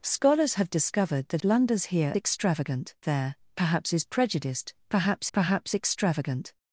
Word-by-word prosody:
Scholars 295 -1 +4
have 195 -3 -1
discovered 160 -4 0
that 165 -3 -2
blunders 225 -1 +3
here 160 -5 0
extravagant 150 -9 -1
there, 140 -2 -2 0.2
perhaps 170 -2 0
is 165 -2 +2
prejudiced, 160 - -2 0.2
perhaps 205 -1 +1
perhaps 195 +1 +1
extravagant. 150 -9 -1
175 Hz, 125 wpm, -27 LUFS, 150-205 Hz, 0.2 s, Scholars